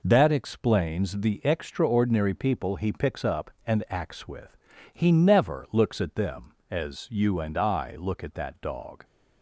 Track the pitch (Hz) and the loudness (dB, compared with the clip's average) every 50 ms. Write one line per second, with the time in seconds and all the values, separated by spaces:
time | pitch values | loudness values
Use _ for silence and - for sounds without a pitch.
0 | - 95 117 123 147 156 151 135 - - - - - 120 110 98 85 80 80 85 | 4 4 6 6 6 4 2 -2 -4 -8 -16 -4 0 2 2 4 2 0 -2 -2
1 | 98 90 95 104 101 110 104 - - 139 160 - - - - - 165 120 120 120 | -2 -2 -2 -2 -2 -2 -2 0 0 -2 -2 -2 -4 -12 -2 -2 0 2 4 2
2 | 123 123 117 107 101 98 92 _ - 131 131 - - 92 98 78 104 110 - - | 2 4 2 2 2 0 0 _ -2 -2 -2 -2 -2 -4 -4 -2 -2 -4 -2 -2
3 | - 135 - - - 110 85 78 - - _ _ _ - 113 107 104 _ 95 90 | -2 -4 -2 -2 -4 -2 -2 -2 -6 -10 _ _ _ -2 -2 -2 -2 _ -6 -8
4 | 82 _ - - - - - - - - _ _ _ _ - - - - _ - | -8 _ -14 -18 -14 -14 -14 -14 -16 -20 _ _ _ _ -20 -20 -20 -20 _ 0
5 | 165 175 170 160 170 190 208 196 104 85 71 65 - _ - 110 110 - - - | 4 4 6 6 6 6 6 4 2 0 -8 -10 -10 _ 2 2 2 2 0 -6
6 | 98 80 _ - 104 80 65 62 62 71 _ _ _ _ 98 87 78 73 69 - | -6 -4 _ -4 -4 -4 -6 -10 -16 -20 _ _ _ _ -6 -6 -6 -6 -10 -14
7 | - - 117 101 104 104 95 85 78 78 78 85 98 107 98 82 67 60 - 69 | -14 -8 -2 0 0 2 0 0 -4 -4 -2 -2 0 0 0 -2 -4 -6 -10 -8
8 | 87 95 92 - - 76 _ 80 73 67 - _ - 80 67 60 - - - _ | -6 -6 -6 -6 -8 -12 _ -8 -8 -8 -10 _ -8 -8 -8 -8 -12 -14 -18 _
9 | - _ _ _ _ _ _ _ | -20 _ _ _ _ _ _ _